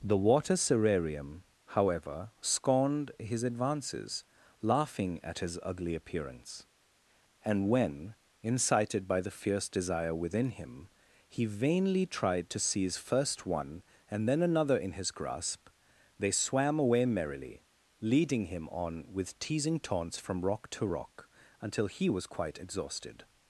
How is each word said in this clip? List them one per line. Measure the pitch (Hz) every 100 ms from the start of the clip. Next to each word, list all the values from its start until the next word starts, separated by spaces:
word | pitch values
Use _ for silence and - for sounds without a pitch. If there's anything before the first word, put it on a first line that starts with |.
The | 98 101
water | 101 139 -
serarium, | 185 - 120 107 98 80 73 71 82 - _ -
however, | 107 98 85 73 73 104 _
scorned | - - - 131 139 147 139 -
his | 107 117
advances, | 123 117 131 147 - 60 50 - - _ - _
laughing | 107 131 151 - 95 82
at | - -
his | 87 87
ugly | 92 92 85
appearance; | 80 - 85 69 62 - - - _ _ _ _ _ _ _
and | 110 104 98
when, | 127 98 71 92 - _ _
incited | 110 127 - 117 107 104 95
by | 92
the | 95
fierce | - 104 98 -
desire | 95 90 85 82
within | 82 85 101 131
him, | - 73 64 85 _ _ _ _
he | -
vainly | 113 104 135 175 190 190 185
tried | - 98 90 85
to | 107
seize | 110 104 95 -
first | - 123 143 -
one | 95 82 69 82 - - _
and | 107 107
then | 147
another | 175 160 147
in | 120 92
his | 87 90
grasp, | - 71 67 - - - _ _ _ _ -
they | 101
swam | - - 131 143 156
away | 131 120
merrily, | 123 101 76 69 64 - _ _ _ _
leading | 110 135 156 127 90
him | 87 80
on | 85 85 82 69
with | 95 92 -
teasing | - 156 147 160
taunts | - 92 85 -
from | - 92
rock | 92 107 -
to | - 104
rock, | 80 - - - - - _
until | 104 - 101
he | - 190
was | 92 -
quite | - 80 -
exhausted. | 90 98 73 - - - - _